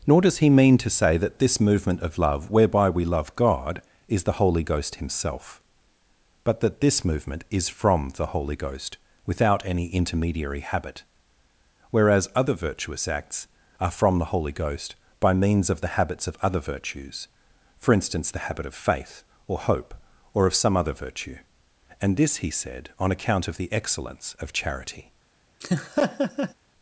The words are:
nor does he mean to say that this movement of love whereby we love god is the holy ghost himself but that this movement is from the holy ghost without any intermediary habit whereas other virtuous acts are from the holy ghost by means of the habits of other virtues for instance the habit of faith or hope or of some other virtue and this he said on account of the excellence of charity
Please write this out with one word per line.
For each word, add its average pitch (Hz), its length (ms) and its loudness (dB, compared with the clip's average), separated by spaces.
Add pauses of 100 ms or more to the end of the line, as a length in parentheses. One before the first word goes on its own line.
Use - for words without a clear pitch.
nor 156 140 8
does 185 180 2
he 151 100 6
mean 135 300 8
to - 100 -2
say 85 280 2
that 90 220 -2
this 131 200 2
movement 98 420 2
of 82 160 -6
love 76 320 0
whereby 101 400 4
we 87 160 0
love 85 300 -4
god 87 460 0 (260)
is 101 160 -2
the - 180 -2
holy 87 240 2
ghost 76 340 -4
himself - 640 -8 (840)
but 117 160 0
that 104 200 0
this 139 220 2
movement 78 480 -4
is 95 180 -2
from 80 480 0
the 78 100 -4
holy 73 280 -4
ghost 67 420 -10 (280)
without 101 400 2
any 87 220 -2
intermediary 80 760 -2
habit 73 420 -8 (880)
whereas 104 440 4
other 131 180 0
virtuous 78 540 -6
acts - 420 -8 (320)
are 90 100 -2
from 95 280 2
the 82 140 -2
holy 78 200 -2
ghost 73 440 -8 (220)
by 95 140 4
means 98 380 2
of 92 100 -2
the - 160 -6
habits 87 320 -2
of 87 140 -10
other 92 180 0
virtues 69 680 -10 (500)
for - 160 4
instance 87 360 0
the - 80 -10
habit - 280 -8
of 69 80 -12
faith - 500 -4 (240)
or 92 100 -4
hope - 360 -2 (400)
or 98 120 4
of 92 80 0
some 101 220 2
other 80 180 0
virtue - 440 -12 (640)
and 98 160 2
this 151 200 0
he - 120 -4
said 64 480 -10
on 95 120 0
account 95 380 -2
of - 80 -8
the 90 160 -6
excellence - 680 -8
of 73 120 -10
charity - 640 -8 (1700)